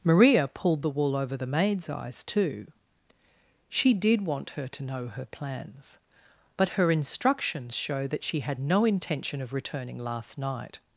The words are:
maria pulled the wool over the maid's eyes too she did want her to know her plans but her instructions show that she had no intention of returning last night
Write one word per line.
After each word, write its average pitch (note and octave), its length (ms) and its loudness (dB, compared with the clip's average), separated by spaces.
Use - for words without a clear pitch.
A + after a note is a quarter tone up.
maria F3 440 8
pulled D#3 360 0
the D3+ 80 0
wool C#3 260 0
over C3+ 200 -2
the B2+ 100 -4
maid's F3 440 0
eyes B2+ 340 -8
too C3+ 420 0
she - 260 4
did G#3+ 280 4
want C#3+ 280 -4
her C#3 180 -6
to - 140 -10
know C3 260 -6
her A#2 180 -8
plans - 760 -10
but F#3+ 140 2
her F3 200 2
instructions D#3 840 0
show C#3 320 -4
that - 160 -4
she D#3 160 -2
had B2+ 200 -4
no E3+ 260 2
intention E3+ 560 -2
of B2+ 120 -6
returning B2+ 460 -6
last A#2 400 -6
night C3+ 400 -6